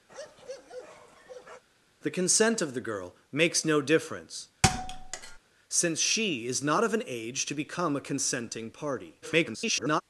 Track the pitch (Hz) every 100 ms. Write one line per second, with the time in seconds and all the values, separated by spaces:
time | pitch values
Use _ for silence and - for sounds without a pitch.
0 | _ - - - - 539 - - - -
1 | - - - 247 - - _ _ _ _
2 | 151 180 180 - 220 233 160 123 110 101
3 | 90 - _ 139 165 - 160 151 135 156
4 | - 98 78 - - _ - - - -
5 | - - - - _ _ _ - 170 151
6 | - 214 220 131 117 120 143 165 220 220
7 | - 120 113 135 - 143 147 - 175 143
8 | - 139 - 135 113 117 113 - 147 123
9 | 85 - - 160 151 110 226 - 120 160